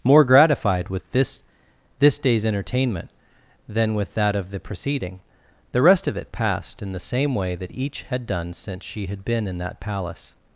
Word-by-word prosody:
More 145 +4 +9
gratified 130 - +5
with 95 0 -6
this 130 +1 +1 0.6
this 145 -1 +7
day's 115 -5 +2
entertainment 110 -1 -1 0.6
than 110 0 +1
with 105 -2 -3
that 105 -1 +2
of 95 -2 -3
the 100 0 -6
preceding, 95 -4 -5 0.5
the 125 - +2
rest 180 +5 +6
of - - -1
it - - -8
passed - - -3
in 100 - -6
the 95 - -6
same 130 +8 0
way 95 -3 -2
that 90 0 -9
each 135 +2 -5
had 125 -2 -4
done 85 -4 -4
since 95 +1 -6
she 105 +1 -5
had 95 +1 -8
been 115 -1 -1
in 90 -2 -6
that 90 0 -7
palace. 95 -4 -6
105 Hz, 190 wpm, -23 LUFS, 95-130 Hz, 0.6 s, More